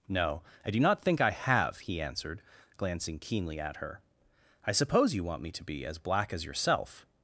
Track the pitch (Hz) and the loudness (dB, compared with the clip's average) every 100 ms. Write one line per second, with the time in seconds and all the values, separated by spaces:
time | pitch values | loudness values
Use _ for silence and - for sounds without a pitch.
0 | - 95 82 76 - - - 107 160 202 | 0 2 2 0 -8 -8 -2 4 4 4
1 | 190 160 117 95 - 123 67 - - 82 | 2 4 2 2 2 2 2 -4 -6 -4
2 | 73 - 73 95 - - _ - 95 85 | -4 -6 -8 -10 -12 -20 _ -4 -2 -2
3 | - 78 - 113 85 78 76 71 71 - | -4 -8 -2 -2 0 -4 -6 -6 -10 -10
4 | _ _ _ _ _ _ - 104 139 202 | _ _ _ _ _ _ -2 0 4 4
5 | 269 110 85 78 80 - 87 73 65 82 | 4 2 -2 -4 -6 -8 -8 -6 -6 -6
6 | 90 95 104 87 80 - - 123 - - | 0 0 0 -4 -6 -2 0 0 -2 -12
7 | - _ | -20 _